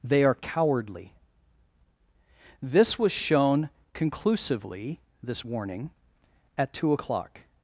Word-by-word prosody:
They 140 +2 +4
are 135 -2 +5
cowardly. 110 - -2 1.5
This 170 - +5
was 210 -5 +3
shown 145 -1 +3 0.2
conclusively 145 - -3 0.2
this 120 0 -5
warning 115 - -7 0.7
at 140 -1 -1
two 155 -3 +1
o'clock. 145 - -5
140 Hz, 95 wpm, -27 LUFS, 115-155 Hz, 1.5 s, are